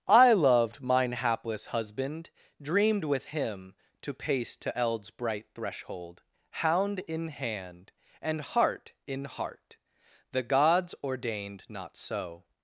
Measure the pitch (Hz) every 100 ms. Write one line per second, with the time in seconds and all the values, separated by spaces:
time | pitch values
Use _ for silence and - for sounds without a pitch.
0 | - 220 254 208 143 123 117 - 127 127
1 | 127 120 123 113 117 107 - 117 107 107
2 | 135 160 165 _ _ _ 143 185 220 208
3 | 160 135 - 156 123 98 95 _ _ _
4 | - 131 - 135 117 - - 120 120 113
5 | 101 - 117 107 - - 107 - - 92
6 | 87 87 _ _ _ - 160 175 202 196
7 | - 160 165 139 127 107 92 87 95 _
8 | _ _ 156 156 143 240 160 98 - _
9 | - 135 139 - 87 - _ - _ _
10 | _ _ _ 127 117 135 151 180 175 -
11 | 135 131 117 107 101 98 - 104 90 -
12 | - 107 90 85 _ _